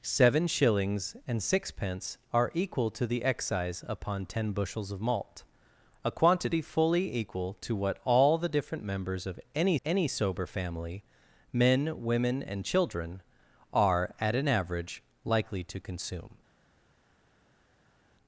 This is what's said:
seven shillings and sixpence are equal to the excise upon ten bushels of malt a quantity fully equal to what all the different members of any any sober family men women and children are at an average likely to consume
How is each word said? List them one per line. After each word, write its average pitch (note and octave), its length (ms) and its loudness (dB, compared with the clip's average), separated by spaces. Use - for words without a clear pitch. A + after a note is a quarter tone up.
seven C3+ 440 4
shillings G2+ 680 2
and A#2 160 -2
sixpence - 720 -4
are A#2+ 220 2
equal D#3 360 0
to - 140 -2
the A#2 180 -2
excise F#2 640 -2
upon G2+ 380 -4
ten A2 260 -2
bushels G2 400 -4
of G2 80 -6
malt A2 440 -4
a A#2 80 0
quantity F3+ 500 2
fully E3 540 0
equal G2 460 -2
to A#2 140 -2
what G2 280 0
all C3+ 360 6
the E3+ 100 -2
different D3 340 -2
members F#2+ 440 -4
of F2+ 120 -6
any F3 300 2
any F3 240 0
sober F#2+ 400 0
family F2 560 -6
men C3 500 2
women B2 400 0
and G2+ 220 -6
children F#2 580 -2
are F#2 480 4
at A2 140 0
an C#3 120 0
average F2 560 -2
likely G#2+ 400 0
to - 160 -8
consume - 560 -8